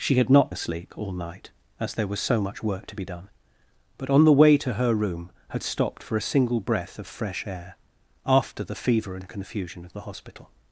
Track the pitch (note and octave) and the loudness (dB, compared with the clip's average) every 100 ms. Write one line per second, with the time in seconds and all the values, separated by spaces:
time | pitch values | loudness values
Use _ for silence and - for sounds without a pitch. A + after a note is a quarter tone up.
0 | - B2+ A#2 C#3 - - - E2+ - - | 2 2 6 6 6 -4 -6 -6 -8 -8
1 | G2+ F2+ E2+ F2+ - _ _ _ A2 - | -6 -6 -8 -10 -20 _ _ _ -6 -2
2 | G2+ G2+ - A#2 G2 - A2 F#2+ - G2+ | -4 -4 0 0 0 -2 -4 -4 -8 -8
3 | F#2 F2 F#2+ _ _ _ _ _ _ - | -8 -10 -14 _ _ _ _ _ _ -10
4 | C3+ C#3 D#3 C#3 D#3 D3 C3 G2+ B2 A2 | 2 6 8 8 8 6 2 -2 0 0
5 | G#2 E2+ F2 _ _ - - - A#2+ - | -2 -4 -10 _ _ -8 -6 -2 -4 -4
6 | - A2 - C#3+ B2 A#2+ G2+ G#2+ E2+ - | -6 -4 0 0 2 0 0 -2 -4 -12
7 | G2 - G#2+ F#2 - F2+ F2 - _ _ | -14 -8 -6 -6 -8 -8 -10 -18 _ _
8 | _ _ - C3+ - - G2 G#2 - A2+ | _ _ 2 2 2 -10 -8 -4 0 0
9 | G2 F#2 F#2 G2+ F#2+ G#2 F2+ F2+ F2+ G#2 | 0 -10 -10 -10 -8 -6 -8 -10 -12 -12
10 | G2+ F#2+ - - - _ _ | -12 -14 -16 -18 -20 _ _